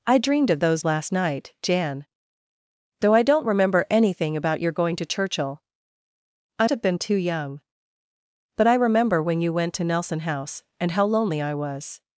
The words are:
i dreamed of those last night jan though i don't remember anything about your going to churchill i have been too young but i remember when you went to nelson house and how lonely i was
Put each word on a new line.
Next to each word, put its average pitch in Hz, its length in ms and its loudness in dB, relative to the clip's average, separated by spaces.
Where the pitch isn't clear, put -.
i 254 100 6
dreamed 277 320 2
of 156 100 2
those 165 240 0
last 156 280 -2
night 170 400 -4
jan 151 440 -2
though 208 140 6
i 226 80 6
don't 277 240 2
remember 190 440 2
anything 185 460 2
about 156 240 -2
your 170 120 -2
going 170 240 -2
to 160 100 -6
churchill 151 560 -6
i 226 120 2
have 240 100 -2
been 180 180 0
too 202 180 -2
young 160 440 -4
but 220 120 4
i 240 80 6
remember 220 460 2
when 165 200 0
you 170 100 0
went 170 220 -2
to 175 100 -4
nelson 170 360 -2
house 151 420 -8
and 175 120 -2
how 202 140 0
lonely 208 360 0
i 147 120 -4
was 143 460 -8